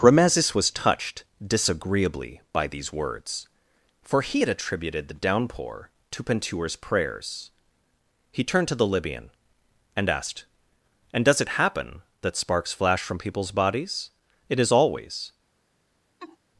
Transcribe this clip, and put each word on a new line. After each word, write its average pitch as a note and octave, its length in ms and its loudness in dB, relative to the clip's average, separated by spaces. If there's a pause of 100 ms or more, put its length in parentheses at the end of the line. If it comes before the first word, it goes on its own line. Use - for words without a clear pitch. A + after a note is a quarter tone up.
Rameses D#3 540 6
was G2+ 160 2
touched - 540 -2 (200)
disagreeably F#2 920 -2 (140)
by D2+ 140 0
these C#2+ 260 -10
words, C2+ 560 -8 (560)
for C#3 160 2
he C4+ 220 0
had F#3 80 2
attributed D#2+ 600 -4
the D2+ 60 -12
downpour F#2+ 760 -2 (220)
to - 120 -10
Pentuer's F2+ 540 -2
prayers. - 720 -4 (800)
He B2+ 120 -4
turned F3+ 260 0
to D3 60 -2
the A#2 120 4
Libyan, D#2+ 440 -2 (640)
and G2 160 0
asked, - 340 -6 (680)
"And A#2+ 100 0
does C#3+ 160 6
it - 200 -2
happen C#2+ 420 -2 (180)
that F#2 160 -2
sparks - 360 -2
flash F#2 280 2
from - 160 -6
people's F#2+ 340 -6
bodies?" G2+ 600 -2 (380)
"It B2+ 100 -2
is A#2+ 140 4
always A#2+ 600 2 (1300)